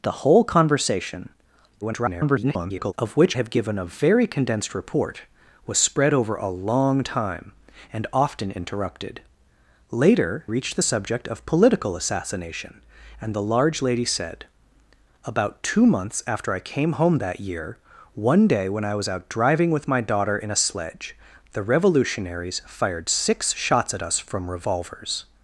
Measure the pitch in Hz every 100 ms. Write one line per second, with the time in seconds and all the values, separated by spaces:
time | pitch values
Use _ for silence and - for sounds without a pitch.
0 | 104 - 135 196 - 175 160 143 - 98
1 | - 90 - _ _ _ _ _ 107 110
2 | 117 87 147 135 123 95 87 92 104 -
3 | 113 - 165 127 117 120 107 101 90 -
4 | 147 226 226 147 123 110 - - - 151
5 | 95 - - _ _ _ - 101 - -
6 | 143 143 110 104 98 92 98 123 135 135
7 | 123 131 104 85 - - - - - 110
8 | 107 131 143 - 98 98 87 101 95 -
9 | 101 - - _ _ _ _ _ _ 113
10 | 156 226 85 117 - 117 - - - 117
11 | 101 120 - 104 - 160 240 - 104 85
12 | - 98 - 95 82 - - - _ -
13 | - - 110 104 104 117 156 151 131 120
14 | 120 - 82 - - _ _ _ _ _
15 | _ _ - 113 104 - - 208 240 120
16 | 98 - - 107 - 92 - - 156 151
17 | 170 156 92 - 98 85 78 - _ -
18 | - - 107 175 214 113 95 107 104 104
19 | 98 92 - 113 123 156 170 151 143 127
20 | 107 104 101 104 107 101 - 95 82 -
21 | - - - - _ - 101 143 196 151
22 | 120 - 90 87 90 - - - 104 85
23 | 82 - - 226 - - - 123 - 95
24 | 85 - - 98 90 87 104 90 87 -
25 | - - - _